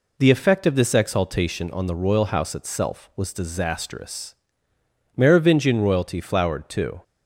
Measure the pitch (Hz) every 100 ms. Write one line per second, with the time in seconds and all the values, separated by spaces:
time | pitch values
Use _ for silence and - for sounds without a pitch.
0 | _ _ 131 127 - 190 175 135 120 117
1 | 104 101 95 - 87 - 87 92 92 85
2 | 92 107 101 82 78 73 - - 85 -
3 | _ - 95 - 85 85 85 78 - -
4 | - - - _ _ _ _ _ _ _
5 | _ - 131 175 160 156 131 117 101 92
6 | 87 90 - 98 87 71 - - 69 90
7 | _ _